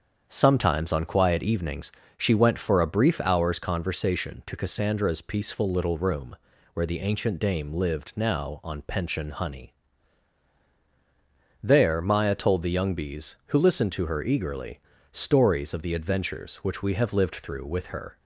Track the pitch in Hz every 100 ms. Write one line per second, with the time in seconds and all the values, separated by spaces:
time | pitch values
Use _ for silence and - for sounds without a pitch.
0 | _ _ _ - 139 135 92 76 80 80
1 | 80 101 92 85 104 110 80 71 - -
2 | _ _ - 107 120 - - 95 82 101
3 | 139 - - 90 85 87 - 85 85 90
4 | 98 90 - 62 - - 95 - 104 107
5 | 101 80 - 104 104 - 101 90 85 80
6 | 92 76 64 - _ _ _ - 82 82
7 | 98 107 117 85 101 87 73 82 90 78
8 | - - 110 78 71 76 82 76 - 92
9 | 85 - 76 71 82 67 62 _ _ _
10 | _ _ _ _ _ _ _ _ _ _
11 | _ _ _ _ _ _ 104 143 92 80
12 | 90 104 104 101 110 92 87 90 95 85
13 | 73 73 - - _ 147 180 - 107 -
14 | 80 78 104 135 80 67 60 - _ _
15 | _ - - 139 117 76 73 85 85 82
16 | 82 95 90 - - - 98 - 98 95
17 | 117 101 92 - - 69 71 87 - 78
18 | - -